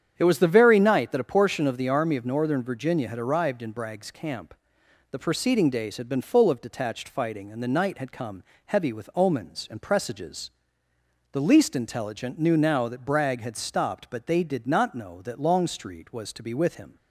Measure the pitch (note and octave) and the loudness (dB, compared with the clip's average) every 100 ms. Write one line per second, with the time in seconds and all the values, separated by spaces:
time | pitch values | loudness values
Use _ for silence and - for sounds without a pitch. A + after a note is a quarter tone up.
0 | _ _ E3+ E3+ E3+ G3 A#3+ G#3 G#3 G3 | _ _ 2 4 6 8 8 8 6 4
1 | A#2 C3+ - G3 G3+ - C#3+ B2 B2+ C#3 | 0 -4 0 2 2 2 -2 0 0 0
2 | E3 C#3 A#2+ C#3 D#3 C#3 A#2+ A#2 D3 E3+ | 0 -2 -2 -2 0 -2 -4 -4 -2 -2
3 | A2+ A#2 A#2+ D#3 D#3+ B2 A#2 A2 A2 G#2+ | -2 -6 -2 0 -2 -4 -10 -8 -10 -10
4 | - - - A#2+ D#2 - _ _ _ _ | -16 -12 -10 -10 -12 -20 _ _ _ _
5 | _ C3+ - D#3 B3 A#3+ D#3 B2 A2 - | _ -6 -4 -2 0 2 2 0 -6 -8
6 | A#2+ C3+ - B3 G#3+ B2+ A#2+ - B2 A2 | -4 -4 2 4 4 2 -6 -6 -6 -6
7 | - - A#2 G#2 G2+ A2 B2 D3 G3 - | -10 -6 -6 -6 -12 -6 -2 0 -2 -4
8 | C3 - A#2 F#2 - _ - G#3 D#3 G#2+ | -12 -10 -12 -12 -20 _ -2 0 0 -6
9 | - - F#3+ C#3 F2 - - - - G3+ | -8 2 2 2 -4 -14 -12 -14 -2 0
10 | - G#2+ E2+ - - _ _ _ _ _ | 0 -10 -12 -12 -16 _ _ _ _ _
11 | _ _ _ C#3 D3 D#4 - C3+ A2+ B2 | _ _ _ -4 6 6 6 -2 -4 -6
12 | G#2+ A2 B2 E3 D#3+ D#3+ D#3 C#3+ A#2 B2 | -6 -6 -8 0 2 4 4 2 -2 -6
13 | B2+ D3+ C#3+ B2+ A2+ A2 - F#3 C3+ F2+ | -2 0 0 -2 -6 -8 -4 -2 -2 -4
14 | - A#2+ - E3+ E3 C3+ A#2 E3+ A#3+ B2 | -10 -10 -2 -2 0 -4 0 0 0 -4
15 | G2 F2 F#2+ A#2+ D3 F#3 E3+ - G2 E2 | -12 -12 -12 -2 2 2 0 -4 -12 -14
16 | - A#2 G#2 - A2+ A#2+ F3 - E2 _ | -12 -12 -10 -10 -8 -2 -2 -2 -20 _
17 | _ | _